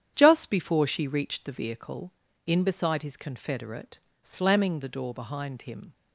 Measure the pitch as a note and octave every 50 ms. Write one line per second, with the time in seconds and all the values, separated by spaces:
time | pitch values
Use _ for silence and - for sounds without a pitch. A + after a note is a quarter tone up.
0 | _ _ _ - C#4+ D#4 D#4+ - - - G#3+ F3+ - - E3 D#3 D3 B2+ - -
1 | D3+ C3+ C#3 D3 - - - - _ - B2+ - - A2+ A2+ - - - C3+ B2+
2 | E3+ F3+ _ _ _ _ _ _ _ - E3 F3+ F#3 F#3+ F3+ - F3+ E3 D#3+ D3
3 | D3 C#3+ - - - D3 B2+ - - - C#3 A#2 A2+ G#2+ A2 C3+ - _ - -
4 | _ _ _ _ _ - - - F#3 F#3+ G3 G#3 G3+ F#3 E3+ D3+ C3 C3 - C3+
5 | B2+ B2 A#2+ - A#2 G#2 C#3+ C#3+ C#3+ C#3 C3 A#2+ - C3+ A#2 - - - - _
6 | _ _